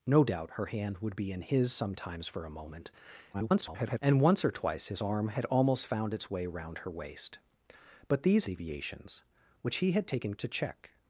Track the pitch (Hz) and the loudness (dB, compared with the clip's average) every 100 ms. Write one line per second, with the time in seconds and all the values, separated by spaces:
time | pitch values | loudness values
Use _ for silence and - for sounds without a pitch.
0 | - 147 120 87 80 - 101 110 101 92 | 8 6 6 2 -4 -6 -4 -4 -4 -4
1 | 110 98 98 92 - 135 123 - 104 92 | -6 -4 -4 -6 0 2 4 2 0 -4
2 | 92 85 85 - 80 78 78 78 - - | -6 -6 -6 -6 -8 -10 -12 -12 -14 -18
3 | - - - 98 110 196 - - 113 120 | -20 -20 -8 -4 2 2 0 -4 -4 0
4 | 139 139 151 196 123 - 82 80 - 101 | 4 6 6 6 2 0 -2 -2 -2 0
5 | 101 104 107 104 123 131 135 127 - 110 | 0 0 -2 -2 2 4 4 2 0 -2
6 | 110 104 - 92 90 82 82 80 95 82 | -2 -4 -4 -4 -4 -6 -8 -8 -8 -8
7 | 73 73 - - _ _ _ - - - | -10 -10 -12 -12 _ _ _ -20 -20 -20
8 | - 135 180 208 143 90 82 73 - - | 0 2 4 4 2 -2 -6 -6 -8 -10
9 | - - _ _ _ _ - - 185 185 | -8 -10 _ _ _ _ -4 0 2 2
10 | - 127 104 101 - - 147 - - _ | 0 -2 -2 -4 -4 -2 -4 -6 -20 _